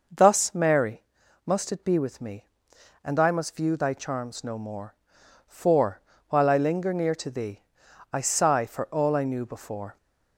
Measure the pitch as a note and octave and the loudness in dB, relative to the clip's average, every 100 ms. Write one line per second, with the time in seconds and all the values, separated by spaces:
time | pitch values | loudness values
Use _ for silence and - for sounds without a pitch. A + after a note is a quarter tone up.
0 | _ E3+ F#3+ G#3 - F3 E3 D3 A2+ A#2 | _ 6 6 6 -2 0 2 4 2 -4
1 | _ _ _ _ - F#3+ - F#3+ - F3 | _ _ _ _ -4 -4 -2 -6 0 0
2 | C3 - A#2 G2+ _ _ _ _ - _ | -2 -8 -12 -12 _ _ _ _ -20 _
3 | C#3+ C#3+ D#3+ F3 D#3 - D#3+ D#3+ C#3 C3+ | -4 2 2 0 -6 -4 -4 -2 -2 -4
4 | - C3 A#2+ - B2 A2 G#2+ G#2 G#2 _ | -6 -8 -8 -10 -10 -8 -8 -10 -12 _
5 | _ _ - _ _ - F3+ D#3+ G#2+ - | _ _ -20 _ _ -2 2 4 2 -4
6 | _ _ _ D3 C#3+ C#3+ D3 F3 F#3 F3+ | _ _ _ 2 4 4 2 -2 -4 -2
7 | E3 D#3+ D3 B2+ A2 G2 _ _ _ - | -2 -4 -6 -8 -8 -10 _ _ _ -20
8 | - C#3 - - E3 C3+ A#2 - - D3+ | -8 -6 -4 2 2 2 -2 -8 -6 0
9 | D3 D3 C3+ B2+ A#2+ A2+ - G#2 G2 - | 0 0 -2 -4 -8 -12 -12 -12 -12 -16
10 | _ _ _ | _ _ _